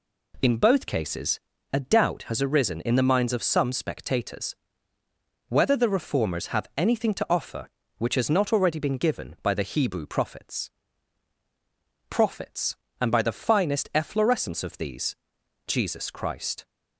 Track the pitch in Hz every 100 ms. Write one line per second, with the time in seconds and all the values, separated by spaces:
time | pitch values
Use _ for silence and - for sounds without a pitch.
0 | _ _ _ - 123 117 214 277 - 87
1 | 76 65 71 - _ _ _ 143 131 220
2 | 123 - - 117 139 147 110 80 76 123
3 | 127 127 123 120 - 185 127 127 - -
4 | - 127 - - - - _ _ _ _
5 | _ _ _ _ _ 123 190 277 226 190
6 | - 139 107 87 - 113 - - 190 240
7 | 226 202 - 170 - 71 - _ _ _
8 | 120 135 120 165 202 214 185 156 143 135
9 | 165 - 65 80 104 98 98 156 123 92
10 | 76 - 120 - - - - _ _ _
11 | _ _ _ _ _ _ _ _ _ _
12 | _ - 214 - - - - - _ _
13 | 123 113 113 - - 214 165 139 - -
14 | 151 214 214 247 - 82 87 - 76 62
15 | - - _ _ _ _ - 135 95 -
16 | - - 85 65 - - _ _ _